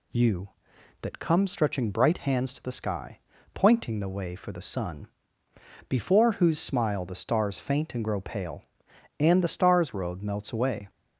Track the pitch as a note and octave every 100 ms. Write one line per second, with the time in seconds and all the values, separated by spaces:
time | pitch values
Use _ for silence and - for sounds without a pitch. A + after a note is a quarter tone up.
0 | _ A#2 A#2+ F2+ F#2+ _ _ _ - _
1 | G2+ - - E3+ G3 - D3+ - A2+ G2+
2 | C3+ F3 - C3 B2+ - B2+ - G#2 E2+
3 | B1 - _ _ _ - G3+ A#3 - G#2+
4 | G2 F#2+ F2+ F2+ - F#2 - C3 G2 D2+
5 | - _ _ _ _ - - - - C3
6 | - G3 A#3 - E3+ D3+ - C3 A2 G2+
7 | F2+ F#2 - A2+ G#2 - - C#3+ D#3 A#2+
8 | G#2+ G2+ - G#2 F2 D2 _ _ _ -
9 | _ _ D#3 F3+ F3 - F3+ F3+ D#3+ G2
10 | F2 F#2 G#2 G#2 - A2 C3 A2 G2+ _
11 | _